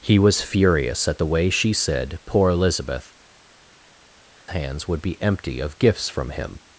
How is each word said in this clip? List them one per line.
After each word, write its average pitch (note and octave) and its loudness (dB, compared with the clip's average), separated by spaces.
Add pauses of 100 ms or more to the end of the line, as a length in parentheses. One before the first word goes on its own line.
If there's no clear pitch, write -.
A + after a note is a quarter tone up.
He G#2 6
was G2+ 6
furious E2 0
at D#2 -2
the E2 0
way E2 2
she G#2+ 0
said C#2 -4
"Poor G2 2
Elizabeth" F2 -2 (1400)
hands D2 -6
would E2 -2
be - -4
empty F#2 -2
of D2 -6
gifts - 2
from C2 -6
him. - -10 (200)